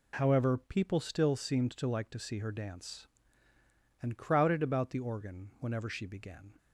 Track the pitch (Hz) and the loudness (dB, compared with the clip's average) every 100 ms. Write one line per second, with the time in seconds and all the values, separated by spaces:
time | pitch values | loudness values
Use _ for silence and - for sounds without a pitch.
0 | _ - 139 135 127 127 _ 196 190 170 | _ 0 6 6 6 2 _ 0 2 0
1 | - - 151 135 - 131 123 - 131 113 | 0 2 2 2 0 2 2 0 -2 -2
2 | 110 117 - 110 110 104 104 87 - - | -4 -10 -6 -6 -4 -6 -8 -10 -14 -16
3 | - _ _ _ _ _ _ _ _ _ | -20 _ _ _ _ _ _ _ _ _
4 | 120 117 - 156 160 165 147 131 127 127 | -8 -8 2 4 6 4 2 0 0 -4
5 | 123 110 101 90 101 _ 120 117 110 - | -4 -6 -8 -12 -14 _ -4 -4 -4 -8
6 | 98 98 98 101 98 - _ | -8 -10 -12 -16 -20 -20 _